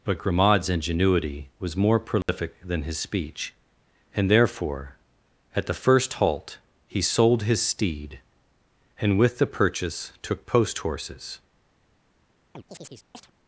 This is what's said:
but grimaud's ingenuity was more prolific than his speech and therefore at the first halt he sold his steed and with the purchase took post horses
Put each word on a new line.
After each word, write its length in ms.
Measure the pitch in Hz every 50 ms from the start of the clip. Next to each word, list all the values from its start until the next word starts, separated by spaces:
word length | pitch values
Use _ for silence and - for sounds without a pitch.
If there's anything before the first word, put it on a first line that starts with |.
| _
but 140 | - 95
grimaud's 520 | - - 98 87 90 95 104 104 95 80 92
ingenuity 800 | 92 85 78 85 85 82 92 95 92 87 - 76 71 69 69 - _ _
was 180 | 98 90 78
more 220 | 92 101 107 113 110
prolific 600 | 113 - - 104 90 - 90 - 90 82 - _
than 220 | - 90 87 82 73
his 140 | 82 80
speech 560 | - - - - 95 76 76 - - - - _ _ _ _ _ _ _ _ _ _ _ _ -
and 160 | 107 98 92
therefore 680 | 104 113 120 104 - - 90 76 71 67 69 69 - _ _ _ _ _ _ _ _ _ _ _ -
at 120 | 104 95
the 80 | - 95
first 380 | - - 127 131 131 - - -
halt 440 | - 107 85 76 71 - - - - _ _ _ _ _
he 140 | _ - 101
sold 420 | 87 - - - 113 117 123 117 104
his 180 | 110 117 95
steed 580 | - - - - 110 90 78 73 76 71 69 - _ _ _ _ _ _ _ _ _ _ _ _ _ _ _ -
and 180 | - 101 98
with 200 | 98 117 120 -
the 100 | - 143
purchase 640 | 143 - - 104 90 - - 90 85 - - - - - _
took 240 | - - 98 - _
post 320 | - - 120 110 - - -
horses 600 | - 82 73 71 - - 67 65 - - - - _ _ _ _ _ _ _ _ _ _ _ _ _ _ _ _ _ _ _ _ _ _ _ 143 - _ 196 - 160 - 135 110 _ _ - - - _ _ _ _